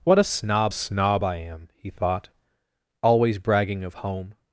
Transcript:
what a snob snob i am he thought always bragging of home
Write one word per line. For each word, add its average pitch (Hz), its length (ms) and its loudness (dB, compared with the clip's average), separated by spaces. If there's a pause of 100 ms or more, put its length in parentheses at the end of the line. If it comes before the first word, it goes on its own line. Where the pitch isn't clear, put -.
what 185 160 6
a 202 40 4
snob 107 500 0
snob 101 540 0
i 90 140 -2
am 82 400 -14
he 98 140 -12
thought 90 380 -4 (720)
always 117 360 2
bragging 101 460 0
of 90 120 -10
home 95 400 -8 (180)